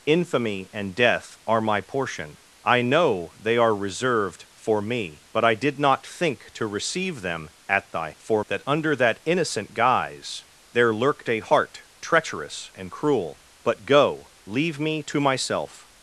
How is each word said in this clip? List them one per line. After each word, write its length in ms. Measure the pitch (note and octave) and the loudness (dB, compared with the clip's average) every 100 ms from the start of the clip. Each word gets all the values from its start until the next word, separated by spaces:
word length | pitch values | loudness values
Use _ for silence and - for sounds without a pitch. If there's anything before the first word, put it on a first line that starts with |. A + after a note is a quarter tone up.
"Infamy 640 | - E3 E3 C3 A#2 G2 F#2 | 2 2 2 -2 -2 -4 -8
and 220 | A2 G2+ | -8 -6
death 420 | F2+ A#2+ F2 - - | 2 4 4 -4 -12
are 160 | - A2+ | 0 0
my 200 | A2 G#2 | 2 -2
portion. 580 | F#2+ C3+ C3 - D2+ - _ _ | -2 -6 -6 -8 -14 -16 _ _
I 180 | - B2 | 2 2
know 520 | A#2+ D3+ E3+ F#2+ E2 - | 4 4 4 0 -4 -6
they 180 | G#2+ A#2 | -2 4
are 180 | A#2 | 4
reserved 720 | G#2 G2 F2 B2+ A#2 F#2+ - - | 2 -4 -4 0 0 -2 -6 -20
for 280 | - - G#2+ | -10 0 0
me; 420 | G2+ B2 F#2 D2+ - | 0 -4 -6 -12 -6
but 120 | A2 | 2
I 120 | A2+ | 2
did 240 | A2 C#3+ C3+ | 4 -2 2
not 260 | D3 C3 | 2 2
think 460 | - - E3+ A#2 - | -2 -4 -4 -4 -12
to 140 | - A2+ | -8 -4
receive 540 | G2+ - F3+ F#3 C#3 | -4 -4 -4 -6 -6
them 280 | F#2 E2 D2+ - - | -6 -6 -10 -16 -2
at 220 | G2 - | -2 0
thy 200 | F2+ D#2 - | -6 -6 -10
for, 280 | - G#2+ G#2 | -2 0 0
that 160 | G2 - | -6 -2
under 280 | D#3 D#3 C3+ | -2 0 2
that 240 | A#2+ A2 | 2 0
innocent 500 | D#3 F3+ D3+ A2+ G2 | -2 -2 -2 -6 -6
guise 720 | G#2+ B2 A2+ D2 C#2+ - - - _ _ | 0 2 2 0 -10 -14 -16 -16 _ _
there 220 | A#2+ A#2+ | 2 4
lurked 340 | G#2+ C3+ D3 - | 4 0 -2 -4
a 120 | A2 | -4
heart 420 | - C#3+ F#2+ - - _ | 2 2 2 -8 -20 _
treacherous 720 | - E3 - F2 D2 - - | 0 0 2 -8 -10 -12 -14
and 160 | - F#2 | -14 -14
cruel. 500 | - D3+ C3 E2 - - _ | -4 0 0 -2 -12 -20 _
But 220 | A#2 A2 | -4 -4
go; 460 | G#2+ C#3+ A2+ C#2+ - - - | 4 4 4 0 -14 -20 -6
leave 320 | A#2 E3 C#3+ | -4 -4 -4
me 240 | D#3 D#3 | -4 -4
to 160 | - D3 | -4 -2
myself. 680 | C#3+ C3 - F#2+ D2 - - - | 0 0 -2 -4 -4 -12 -20 -20